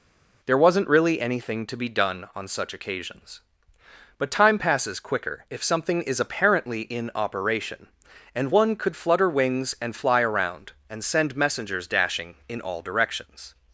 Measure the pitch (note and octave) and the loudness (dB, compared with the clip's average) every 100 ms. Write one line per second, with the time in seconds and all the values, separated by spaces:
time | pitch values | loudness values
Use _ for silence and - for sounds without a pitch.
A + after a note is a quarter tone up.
0 | _ _ _ _ - C3 E3 F#3 F3 D3+ | _ _ _ _ 0 6 6 6 4 4
1 | E3 D#3+ A#2+ B2 - A2 A2 A#2+ A#2+ G#2+ | 4 0 -2 -4 -4 -6 -6 -6 -4 0
2 | G2 F#2 F#2 G2 F#2+ - F#2 F#2+ - F#2 | 0 -2 -10 -12 -8 -6 -6 -8 -8 -8
3 | F2 - - - _ _ _ _ - - | -8 -16 -20 -20 _ _ _ _ -20 -20
4 | - _ C#3 - G#3 G#3+ E3+ C#3 A2 F#2 | -20 _ -6 4 4 4 2 0 -2 -8
5 | - C3 - D2 _ A#2+ - E3 D#3 E3+ | -4 -4 -4 -12 _ -6 -2 0 0 -2
6 | D3+ B2 A2+ - G3 F#3 B2 A2+ A2 A#2+ | -2 -2 -2 2 4 4 0 -6 -4 -6
7 | A#2 A2 G#2 G2+ G2 A2+ - - - _ | -4 -4 -4 -2 -2 -2 -4 -12 -18 _
8 | _ - - A#2+ C3+ F#3 A3 G#3+ F#3+ E3 | _ -20 -10 -4 2 4 4 0 -4 -2
9 | E3+ F3 F#3+ C#3 C3 B2+ C3 - A#2 - | 2 4 4 4 2 0 -4 -6 -8 -2
10 | C#3 B2 A#2 G#2 F2+ F2 - _ _ A2 | 2 4 2 0 -2 -4 -18 _ _ -8
11 | - D#3+ D3+ C3 C#3+ - G#2 F#2 F2 G2+ | -2 0 0 0 -2 -2 -4 -6 -2 0
12 | F2+ - E2+ - - A#2+ F#2 E2+ F2+ G#2 | 0 -2 -10 -16 -12 -8 -6 -8 -4 0
13 | A2+ - - - - _ _ | 0 -2 -12 -18 -20 _ _